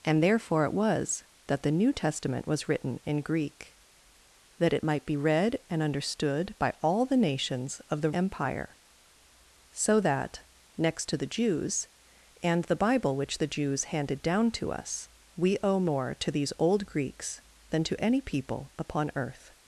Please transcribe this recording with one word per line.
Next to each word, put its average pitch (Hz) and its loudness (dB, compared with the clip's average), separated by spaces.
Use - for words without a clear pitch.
And 156 4
therefore 175 2
it - -2
was 190 0
that 139 0
the 147 2
New 208 4
Testament 147 -2
was 151 -2
written 135 -2
in 147 -2
Greek, - -4
that 170 4
it - 0
might 151 -2
be 151 -2
read 160 2
and 160 0
understood 147 -2
by 127 0
all 202 2
the 262 0
nations 139 0
of 151 -2
the 156 2
Empire; 175 -2
so 220 2
that, 139 0
next 160 0
to - -2
the 139 -2
Jews, 180 -2
and 170 2
the 170 0
Bible 202 2
which 139 -4
the 160 0
Jews 143 -2
handed 143 -2
down 208 2
to - -4
us, - -8
we 185 2
owe 196 2
more 139 0
to - -4
these 143 -2
old 190 2
Greeks - -6
than 160 2
to - -2
any 247 2
people 135 -4
upon 151 -2
earth. 131 -8